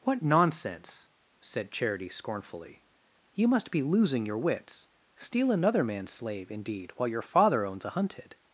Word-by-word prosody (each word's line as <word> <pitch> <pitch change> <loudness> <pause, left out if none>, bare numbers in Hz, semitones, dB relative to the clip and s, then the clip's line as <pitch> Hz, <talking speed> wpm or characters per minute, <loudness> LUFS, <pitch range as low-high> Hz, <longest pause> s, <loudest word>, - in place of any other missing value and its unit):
"What 265 -1 0
nonsense!" 155 - +2 0.3
said - - -6
Charity 95 -3 -2
scornfully. - - -9 0.5
"You 220 +5 +3
must 245 -4 +2
be 160 - 0
losing 145 - +2
your 105 +1 -4
wits. - - -3 0.3
Steal 250 +1 +1
another 210 +3 +3
man's 100 -4 -5
slave, 105 -5 -6
indeed, 105 -3 -8
while 125 - -1
your 115 -1 -3
father 100 - +5
owns 95 0 -9
a - - -5
hunted!" 190 +2 -5
125 Hz, 155 wpm, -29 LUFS, -, 0.5 s, father